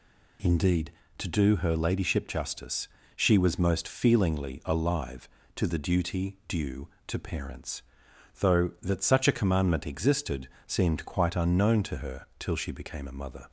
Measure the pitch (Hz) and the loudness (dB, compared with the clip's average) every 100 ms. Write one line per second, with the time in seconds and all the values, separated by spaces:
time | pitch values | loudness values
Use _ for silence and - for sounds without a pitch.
0 | _ _ _ _ 92 85 95 85 78 - | _ _ _ _ 2 4 4 2 -2 -12
1 | _ - 90 104 101 101 85 80 80 92 | _ -12 -4 2 4 4 2 0 0 0
2 | 92 98 - 80 71 - 65 - - _ | 0 -2 -2 -6 -6 -10 -8 -10 -10 _
3 | _ - - 104 90 80 87 82 - - | _ -4 4 6 4 4 2 2 -2 0
4 | 120 113 87 76 69 67 - 82 82 85 | 4 4 4 0 -4 -8 -2 0 0 -2
5 | 62 64 - _ _ - 92 82 76 90 | -4 -12 -18 _ _ -4 -2 -2 2 0
6 | 87 95 95 - - 82 71 65 71 _ | 0 -4 -6 -8 -6 -4 -4 -6 -12 _
7 | - 87 - 80 69 64 - - _ _ | -10 -8 -6 -6 -6 -10 -12 -14 _ _
8 | _ - - - 98 87 87 - 95 95 | _ -20 -20 0 4 4 2 -2 -4 -2
9 | - 131 - - 98 92 95 80 73 67 | 2 2 2 0 0 2 2 0 -2 -2
10 | 110 147 - 69 65 - - - 87 78 | 0 0 -2 -6 -6 -20 -6 0 2 0
11 | - - 87 90 85 87 104 113 95 69 | -4 -2 0 2 2 4 4 2 0 -6
12 | 67 65 - _ - 82 - 69 76 76 | -6 -10 -14 _ -4 -2 -4 -8 -8 -8
13 | 69 67 69 67 60 | -8 -8 -10 -10 -16